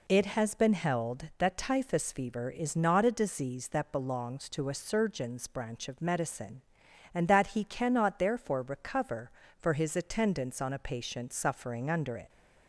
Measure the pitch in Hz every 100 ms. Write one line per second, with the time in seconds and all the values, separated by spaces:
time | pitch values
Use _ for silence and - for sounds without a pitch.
0 | - 190 196 - 214 - 226 185 160 123
1 | 113 127 160 - 180 - - 262 254 160
2 | - - 123 120 123 - 156 165 165 180
3 | 233 226 208 - 131 123 - - - 139
4 | 131 127 120 127 - - 139 139 - 214
5 | 220 - 120 120 - 131 113 233 - 127
6 | 165 175 165 - 101 127 _ _ - -
7 | - 175 170 196 202 220 202 - 247 247
8 | 208 - 185 240 - 135 127 139 - 269
9 | - 113 120 - - _ 175 143 156 180
10 | - - 220 156 127 - 131 135 - 123
11 | - 127 123 - 151 - 127 117 135 165
12 | 127 113 - _ _ _